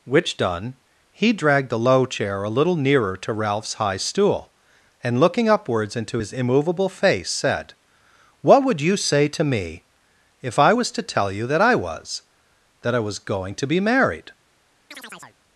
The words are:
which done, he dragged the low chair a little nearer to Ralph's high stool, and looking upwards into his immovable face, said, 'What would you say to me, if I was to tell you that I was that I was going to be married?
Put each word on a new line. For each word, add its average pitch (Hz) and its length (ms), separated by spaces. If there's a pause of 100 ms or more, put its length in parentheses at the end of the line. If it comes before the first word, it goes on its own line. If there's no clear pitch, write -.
which 147 340
done, 101 380 (360)
he 233 220
dragged 143 360
the 113 100
low 131 260
chair 101 380
a 104 60
little 151 260
nearer 131 420
to - 160
Ralph's 107 420
high 98 220
stool, 160 540 (520)
and 120 160
looking 220 300
upwards 117 460
into 117 240
his 110 180
immovable 147 560
face, 143 420
said, 95 420 (680)
'What 233 220
would 226 180
you 180 160
say 147 320
to 151 140
me, 95 420 (560)
if 127 180
I 156 140
was 240 200
to - 100
tell 104 300
you 104 140
that 151 160
I 233 140
was 87 460 (600)
that 120 120
I 123 60
was 104 180
going 98 380
to 139 100
be 160 140
married? 202 520 (1200)